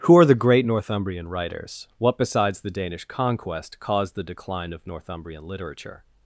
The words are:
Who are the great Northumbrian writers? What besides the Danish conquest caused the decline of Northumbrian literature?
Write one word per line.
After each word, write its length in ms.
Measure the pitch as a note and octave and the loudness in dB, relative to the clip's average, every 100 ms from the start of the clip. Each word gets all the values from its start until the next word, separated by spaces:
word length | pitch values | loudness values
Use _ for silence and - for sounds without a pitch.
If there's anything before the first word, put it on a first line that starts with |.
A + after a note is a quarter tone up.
Who 120 | - F3 | 8 8
are 80 | |
the 80 | D#3+ | 10
great 320 | A#2+ B2 B2 | 6 6 4
Northumbrian 600 | A#2+ A2 - G#2 G2 F2+ E2+ | 4 -2 -2 -4 -4 -8 -8
writers? 600 | F2+ E2+ E2 - - - _ | -8 -8 -10 -14 -18 -20 _
What 180 | A#2 - | 0 2
besides 440 | A#2+ A#2 G2+ G2 | 0 2 0 0
the 100 | G#2 | -8
Danish 340 | F#2+ F2+ E2+ | -6 -6 -8
conquest 760 | - - B2+ A#2 F#2+ D#2+ - - | -10 -2 -2 -2 -4 -8 -10 -14
caused 360 | - G2+ G2 | -2 -2 -2
the 80 | - | -6
decline 500 | F2 F2+ - F#2 F2 | -10 -12 -8 -8 -8
of 140 | E2 - | -10 -12
Northumbrian 600 | E2 - E2+ E2 D#2 D#2 | -12 -10 -12 -12 -14 -12
literature? 580 | F#2+ E2+ D2 - - _ _ | -10 -10 -12 -16 -18 _ _